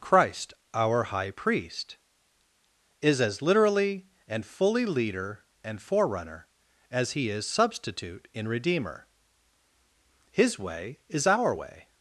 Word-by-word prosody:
Christ - - +4 0.2
our 115 +1 +3
High 95 -2 -4
Priest 95 - -3 1.0
is 150 -3 +4
as 105 -3 +1
literally 200 +1 +4 0.2
and 110 0 -5
fully 220 +6 +2
Leader 105 - -3 0.2
and 110 -2 -8
Forerunner 95 - -1 0.4
as 125 0 0
He 130 -6 -1
is 105 0 -4
Substitute 225 - -1
in 110 0 -6
Redeemer. 120 +10 -2 1.2
His 225 +4 +3
way 95 - -9
is 150 0 -1
our 220 - +5
way. - - -11
125 Hz, 115 wpm, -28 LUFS, -, 1.2 s, our